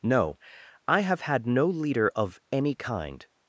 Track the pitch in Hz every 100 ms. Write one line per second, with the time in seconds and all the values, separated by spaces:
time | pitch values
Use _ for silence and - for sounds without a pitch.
0 | 113 127 80 73 - - - - - 180
1 | 190 180 - 135 117 123 165 170 151 123
2 | 107 - 101 - _ 135 143 135 - 104
3 | 76 65 - _